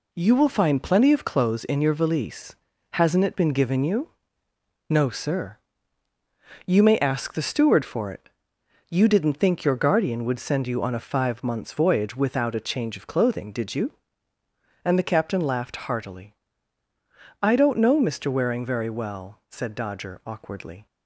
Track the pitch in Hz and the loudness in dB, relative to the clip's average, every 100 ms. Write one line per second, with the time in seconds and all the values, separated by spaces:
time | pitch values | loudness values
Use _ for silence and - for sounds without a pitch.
0 | _ - 180 247 294 - 165 139 - 190 | _ -2 2 4 4 4 2 2 2 4
1 | 269 294 - 147 117 113 - 143 151 151 | 6 4 2 0 0 -2 -2 0 0 0
2 | 160 160 107 - - - _ _ _ - | 0 0 -4 -10 -20 -20 _ _ _ 0
3 | 170 180 190 - 160 135 123 131 147 214 | 2 4 0 0 0 2 0 0 0 -2
4 | 330 _ _ _ _ _ _ _ _ 156 | -6 _ _ _ _ _ _ _ _ 0
5 | 139 - - 180 98 107 _ _ _ _ | 0 -4 -6 -4 -6 -12 _ _ _ _
6 | _ _ _ _ _ - - 185 214 220 | _ _ _ _ _ -16 2 4 6 4
7 | 139 135 - - - - 302 180 - 120 | 0 -2 -6 -6 -4 2 4 4 2 -6
8 | 101 - _ _ _ _ _ _ _ 170 | -6 -10 _ _ _ _ _ _ _ 2
9 | 214 202 151 143 190 170 151 127 143 202 | 4 4 2 2 0 2 0 0 2 2
10 | 165 117 117 123 - 139 123 120 104 120 | 0 -2 -4 -4 -2 -2 -2 -2 -2 -4
11 | - 135 127 120 123 117 - - 170 127 | -2 -2 0 -2 -6 -6 -8 0 2 2
12 | 107 123 135 135 120 110 - 135 113 104 | -2 -2 -2 0 -2 -4 -6 -6 -6 -8
13 | - 160 240 85 101 107 107 135 240 _ | -6 0 0 -2 -8 -8 -6 -4 -6 _
14 | _ _ _ _ _ _ _ _ 180 180 | _ _ _ _ _ _ _ _ 0 0
15 | 180 170 160 190 151 127 120 - - 117 | 2 0 0 -2 -2 -2 -6 -12 -6 -6
16 | 101 92 104 _ _ _ _ _ _ _ | -6 -14 -18 _ _ _ _ _ _ _
17 | _ _ - _ 202 247 285 - 226 302 | _ _ -20 _ 2 6 4 4 4 4
18 | 196 - 143 131 123 120 123 123 113 110 | 2 0 -2 0 0 -2 -4 -4 -4 -4
19 | 110 98 92 107 _ - 120 107 110 98 | -6 -8 -12 -18 _ -10 -8 -6 -8 -8
20 | 98 90 - 107 - 98 - 95 107 _ | -12 -12 -12 -12 -12 -12 -12 -16 -20 _